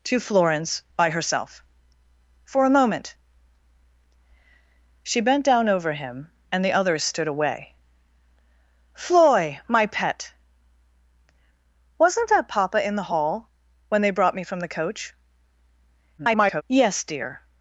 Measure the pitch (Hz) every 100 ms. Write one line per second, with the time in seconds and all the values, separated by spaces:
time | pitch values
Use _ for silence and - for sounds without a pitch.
0 | - 247 - 202 170 151 165 - _ -
1 | 170 165 151 135 104 - _ _ _ _
2 | _ _ _ _ _ 269 262 277 247 170
3 | - - _ _ _ _ _ _ _ _
4 | _ _ _ _ _ _ _ _ _ _
5 | - 240 220 285 277 240 220 190 165 147
6 | 135 123 151 _ _ 185 190 190 185 156
7 | - - 156 143 147 - - _ _ _
8 | _ _ _ _ _ _ _ _ _ -
9 | - 349 320 226 160 147 - 233 214 -
10 | 180 - - _ _ _ _ _ _ _
11 | _ _ _ _ _ _ _ _ _ _
12 | 339 466 453 403 254 208 185 214 202 208
13 | 175 165 151 208 _ _ _ _ _ 214
14 | 202 190 180 190 180 180 170 - 165 220
15 | - _ _ _ _ _ _ _ _ _
16 | _ _ 277 220 202 156 - 262 226 -
17 | - 147 120 135 _ _